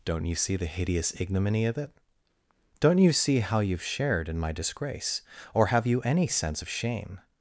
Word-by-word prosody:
Don't 80 -2 -3
you 85 0 -3
see 90 +3 +1
the 90 -2 -3
hideous 85 0 -2
ignominy 100 +4 0
of 115 +3 -2
it? 145 -2 -6 0.9
Don't 160 +5 +6
you 185 -3 +7
see 140 -1 +4
how 110 0 0
you've 95 -5 -2
shared 135 - -1
in 80 +1 -5
my 80 -1 -3
disgrace? 75 - -4 0.3
Or 110 -1 +5
have 120 +4 +2
you 120 +1 +2
any 160 +8 +2
sense 75 - -1
of - - -11
shame?" 105 -5 -5
105 Hz, 195 wpm, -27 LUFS, 85-120 Hz, 0.9 s, you